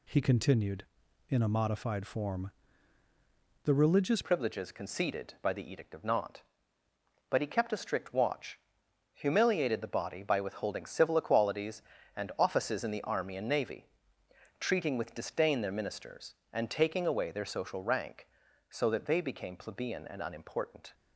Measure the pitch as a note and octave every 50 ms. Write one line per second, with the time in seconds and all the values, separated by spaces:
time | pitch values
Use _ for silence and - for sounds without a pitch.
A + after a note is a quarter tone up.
0 | _ - - D3 - - B2+ A2+ - C#3+ C3+ A2+ G#2 G2+ G2 F#2+ - _ _ _
1 | _ _ _ _ _ _ C3 B2 A2+ G#2+ G#2+ A2 A2 G#2+ G#2+ - - A#2+ G#2+ G2+
2 | F#2+ - - A2 G#2+ G2+ F#2+ F#2 F#2 G2 _ _ _ _ _ _ _ _ _ _
3 | _ _ _ _ _ _ _ _ _ _ _ _ _ D3+ C#3 C#3 D3+ D#3 F3 G3
4 | F#3 - A#3 G#3+ - - F3 D#3+ B2+ G#2 - G2+ F#2 - - - G2+ F#2 - -
5 | F#3 D3+ - D2+ C#2 - - _ - G2 F#2 G2+ E2+ - - D2+ D2+ _ - D#2
6 | F2+ A2 A#2 A2 E2+ - _ - _ _ _ _ _ _ _ _ _ _ _ _
7 | _ _ _ _ _ _ - C3 D3 C#3+ - A#3 A#3 A#3 A3 F#3+ - - D3+ B2
8 | - - - B2+ B2 G#2 - - - - - _ _ _ _ _ _ _ _ _
9 | _ _ _ - - C#3+ D3+ G3 A#3 A#3+ G#3+ F3 C#3 A#2+ A2 G2 G#2+ G2 - G2
10 | F2 F2+ F2 F#2 G2+ G#2 G2+ G2 G2 G2 - - - G#2 F#2+ G2 F2 - - -
11 | E3 D#3 E3 D#3+ - - D3+ A2+ G#2 G2+ G2 G#2 G2+ G#2+ A2 - _ - - -
12 | - _ _ G#2 G#2 G2+ - - E3+ F3+ - C3 - - A2+ G2 - G#2+ G#2 G#2
13 | - - A2 G2 F#2 F#2+ F#2+ F#2+ G#2 A#2 C#3+ D3 B2+ - C2+ A1 - _ _ _
14 | _ _ _ _ _ _ _ _ - _ _ _ - - F#3+ F#3 - D#3 C3+ A#2+
15 | A2+ - - - F#2 - _ - D#3+ D#3 D3 B2 G#2+ F#2+ G2 G#2+ G#2 F#2 - -
16 | - A#1+ - - - - _ _ _ _ - A2+ A#2 A2+ - D3 D#3+ D#3 - F#3
17 | F3 E3+ C#3 G#2+ F2+ E2+ - G#2+ G2+ - - G2 F#2 - - F#2+ F#2+ G#2+ B2+ B2
18 | D#2+ A#1+ - - - _ _ _ _ _ _ _ _ _ - - B2+ A2+ A2 G#2
19 | - - D#3 F3 D#3+ C3+ A#2 - - F#2 F#2 - - A2+ G2 - B2 B2 G2+ D#2
20 | D#2 - F#2+ G2 E2+ E2+ F2 D#2 E2+ - - A#2 G#2+ - - - - - - _
21 | _ _ _